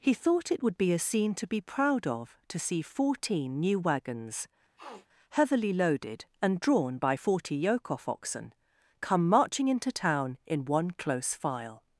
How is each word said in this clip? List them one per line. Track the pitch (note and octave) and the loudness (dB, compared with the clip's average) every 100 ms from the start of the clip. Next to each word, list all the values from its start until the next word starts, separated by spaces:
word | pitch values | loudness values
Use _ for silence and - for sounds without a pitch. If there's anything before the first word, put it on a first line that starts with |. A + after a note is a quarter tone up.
He | - | 2
thought | A#3 E4 F4 - | 2 2 2 0
it | F4+ | 0
would | A#3 F3+ | 0 2
be | F#3 | 2
a | E3+ | 2
scene | - A3 G#3+ | 0 0 0
to | F#3+ | -2
be | G#3 G#3+ | -4 -6
proud | - - C#4+ C4 D3+ | -4 -2 0 0 -2
of | A#2 A#2+ - _ | -4 -6 -18 _
to | E3 | -8
see | - E3+ | -2 -4
fourteen | - - C#4 C4 - F3+ B2+ C#3 | -4 -2 0 0 -2 -2 -2 -2
new | F3+ G3 | 0 2
wagons, | F3 C#3 - A#2 A2+ - - _ _ _ - G3+ _ _ _ | 2 0 -2 -8 -8 -10 -12 _ _ _ -18 -18 _ _ _
heavily | - D4 C4 G#3+ | 0 2 2 2
loaded | F3+ F3 C#3 A2+ A2 - _ | 2 2 2 -2 -10 -14 _
and | G3 F#3 | 0 2
drawn | - F#3+ B2+ B2+ | 2 2 2 0
by | C3+ | 0
forty | C3+ - F#3 - | 0 0 0 0
yoke | C#3+ F3 A#3+ - | -2 0 0 -2
off | C3+ - | -6 -4
oxen, | A#2 - A2+ A2+ _ _ _ _ _ | -6 -8 -10 -12 _ _ _ _ _
come | - F#3 E3+ | 0 2 6
marching | A3 - - C4+ | 6 4 0 0
into | B3+ C4 | 0 -2
town | - F3 D3 C3 B2+ - | -2 0 0 -2 -6 -4
in | D3+ | -4
one | C3+ D3+ F3 | 0 0 0
close | F3 - B2+ - | -4 -2 -2 -4
file. | - D3+ B2 A2+ A2 _ | -4 -4 -4 -8 -14 _